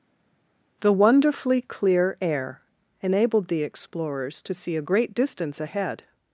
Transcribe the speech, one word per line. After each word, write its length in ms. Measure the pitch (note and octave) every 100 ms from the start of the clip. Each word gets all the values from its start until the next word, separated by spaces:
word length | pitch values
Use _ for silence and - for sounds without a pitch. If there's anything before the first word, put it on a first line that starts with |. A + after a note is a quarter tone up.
| _ _ _ _ _ _ _ _
The 120 | G#3
wonderfully 640 | F#3+ G#3 C#4 D4 C#4+ B3+ B3+
clear 560 | - - G3 F3+ F#3 -
air 400 | F3 D3 C3 C#3 _ _ _ _
enabled 480 | F#3+ F#3+ A3+ A3 F3+
the 140 | E3
explorers 800 | D3 - - E3+ D#3 C#3 C3 -
to 100 | -
see 240 | F3+ - D#3+
a 100 | D3
great 260 | G3 A#3+
distance 460 | - C#4 - D#3 -
ahead. 440 | D3+ G3+ F3 A2+ _ _ _